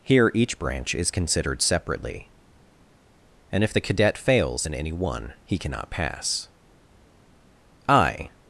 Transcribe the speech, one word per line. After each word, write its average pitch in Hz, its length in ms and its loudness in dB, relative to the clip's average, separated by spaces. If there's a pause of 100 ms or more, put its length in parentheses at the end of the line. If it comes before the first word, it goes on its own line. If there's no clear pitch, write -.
Here 123 320 6
each 117 240 2
branch 65 380 -4
is - 160 -2
considered 80 500 -2
separately, - 680 -2 (1200)
and 98 120 2
if 110 100 0
the - 100 0
cadet 104 360 2
fails 85 480 2
in 76 100 -4
any 78 180 -4
one 71 420 -4 (100)
he 98 140 -2
cannot - 320 -6
pass. - 600 -6 (1400)
I 101 420 4 (200)